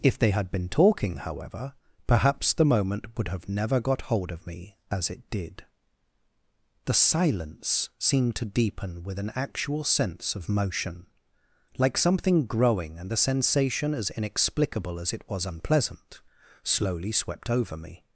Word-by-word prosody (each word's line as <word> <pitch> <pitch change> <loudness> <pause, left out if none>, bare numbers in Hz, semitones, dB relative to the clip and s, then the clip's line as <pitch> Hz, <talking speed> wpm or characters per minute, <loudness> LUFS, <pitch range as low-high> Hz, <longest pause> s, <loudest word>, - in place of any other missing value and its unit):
If 135 - +4
they 115 -4 +4
had 95 -2 -2
been 90 -2 -4
talking, 150 - +4
however, 135 +4 -9 0.3
perhaps 135 +4 +4
the 160 - +4
moment 105 -3 0
would 110 -5 -2
have 90 +1 -7
never 105 +6 0
got 135 +2 -1
hold 100 -7 -2
of 85 0 -12
me 90 +4 -12
as 95 -4 -1
it - - -13
did. - - -8 1.2
The - - 0
silence 110 - +3
seemed 125 -4 +3
to 120 - -4
deepen 100 -5 -3
with 95 +1 -7
an 105 +2 -5
actual 145 +3 -3
sense 95 - +1
of 95 -5 -10
motion, 95 -3 -2 0.7
like 130 -1 +2
something 175 -3 +3
growing, 105 -9 +1
and 90 +4 -10
the 115 - -2
sensation 135 +3 +2
as 110 -8 -2
inexplicable 105 - -1
as 85 +4 -1
it 115 - -9
was 95 -4 -3
unpleasant 100 - -2 0.4
slowly 95 0 0
swept 110 - -1
over 120 -9 -1
me. 80 +1 -15
105 Hz, 150 wpm, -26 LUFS, 90-130 Hz, 1.2 s, If